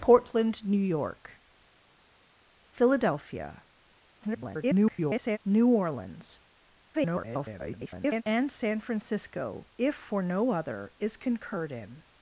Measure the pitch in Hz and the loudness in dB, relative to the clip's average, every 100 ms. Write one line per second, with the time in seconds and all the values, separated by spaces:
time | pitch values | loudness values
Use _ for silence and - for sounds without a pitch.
0 | - 240 - 226 220 220 202 202 196 160 | 10 8 8 0 0 -2 0 2 2 0
1 | 113 - - - _ _ _ _ _ _ | -2 -6 -16 -20 _ _ _ _ _ _
2 | _ _ _ _ _ _ _ - 247 269 | _ _ _ _ _ _ _ 2 4 4
3 | 220 143 - 98 73 62 _ _ _ _ | 2 0 -8 -10 -10 -12 _ _ _ _
4 | _ _ 208 220 123 120 240 185 214 - | _ _ -8 -6 -6 -4 2 4 4 2
5 | 151 160 - 214 202 208 240 233 175 127 | 0 0 -2 -4 2 4 6 4 2 -4
6 | 95 160 - - _ _ _ _ _ 320 | -8 -14 -16 -18 _ _ _ _ _ -2
7 | 254 175 110 131 139 98 - 92 - 92 | 0 0 -2 -6 -6 -8 -10 -10 -12 -4
8 | 190 220 220 220 277 - 214 220 - 220 | -2 -2 0 0 -2 -2 -2 -2 -4 -6
9 | - 208 - 175 120 - - - 262 - | -4 -6 -4 -6 -6 -8 -14 -2 -2 -2
10 | - 202 180 180 254 175 156 107 101 _ | -4 -2 0 0 0 0 -2 -6 -8 _
11 | 214 - 262 233 - 190 160 120 101 139 | -6 -2 -2 -2 -4 -6 -6 -8 -12 -16
12 | - _ | -20 _